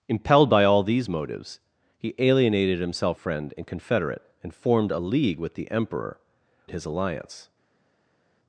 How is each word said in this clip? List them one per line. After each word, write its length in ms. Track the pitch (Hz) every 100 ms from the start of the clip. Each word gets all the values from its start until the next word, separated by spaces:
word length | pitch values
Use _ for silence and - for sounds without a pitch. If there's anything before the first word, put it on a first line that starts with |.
| -
Impelled 420 | 113 - 147 143
by 140 | 104
all 200 | 101 101
these 260 | 98 123 110
motives, 520 | 82 67 52 - - _ _ _ _
he 180 | 113 -
alienated 600 | 131 135 120 101 95 87
himself 400 | 87 85 92 82
friend 360 | 92 76 71 -
and 100 | 82
confederate, 560 | 90 - 113 78 - _ _
and 120 | 92
formed 380 | - 127 117 104
a 80 | 82
league 400 | 90 131 123 78
with 140 | 80
the 160 | - -
emperor, 500 | 113 110 73 53 - _ _ _ _ -
his 140 | 87
alliance. 640 | 80 80 95 78 - - - _ _ _ _ _ _ _ _ _